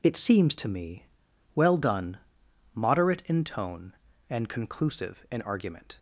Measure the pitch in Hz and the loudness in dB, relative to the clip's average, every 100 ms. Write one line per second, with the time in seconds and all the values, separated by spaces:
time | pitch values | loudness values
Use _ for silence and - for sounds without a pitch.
0 | 220 - - 220 165 - 113 92 85 92 | 2 2 4 6 6 2 -6 -6 -8 -12
1 | - _ _ _ _ - 170 175 139 98 | -18 _ _ _ _ 2 4 4 2 0
2 | 90 92 _ _ _ _ _ - 113 147 | -4 -10 _ _ _ _ _ -2 2 4
3 | 180 180 - 165 156 - 92 87 92 _ | 2 0 0 0 0 -6 -6 -8 -14 _
4 | _ _ _ 120 113 120 110 - 156 - | _ _ _ -6 -4 -6 -8 -2 -2 -2
5 | 95 92 - 120 101 101 95 82 - - | -10 -10 -10 -8 -4 -6 -6 -12 -20 -20